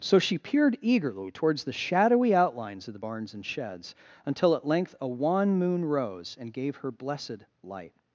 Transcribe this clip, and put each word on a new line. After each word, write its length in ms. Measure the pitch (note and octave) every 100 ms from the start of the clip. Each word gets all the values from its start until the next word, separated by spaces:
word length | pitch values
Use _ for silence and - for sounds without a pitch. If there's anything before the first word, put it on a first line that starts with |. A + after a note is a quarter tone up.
So 140 | - G3
she 220 | - -
peered 420 | - C#4+ D4 -
eagerly 520 | A3 B3 D3 F#2+ F#2+
towards 320 | - D#3+ D3+
the 80 | -
shadowy 600 | A#2 - F3 A3 A#3+ B3
outlines 540 | F#3 F3+ A#2+ G#2+ G2 A#2+
of 60 |
the 80 | G#2
barns 340 | A2 A2+ A2
and 120 | G#2+
sheds 520 | G2 - A2+ F2+ - - - - -
until 280 | C#3+ F3+
at 120 | D3+ C#3+
length 280 | E3 F3+ -
a 80 | C3+
wan 500 | B2 D3 F#3+ G3+ F#3+
moon 280 | F3+ F3 D#3+
rose 500 | C#3+ A#2 F2+ F2 -
and 140 | A#2
gave 240 | A#2+ C#3 C3
her 160 | C3+
blessed 540 | A2+ C3 C#3+ - G#2+ G2+ _
light. 340 | F#2 F#2+ E2+ _ _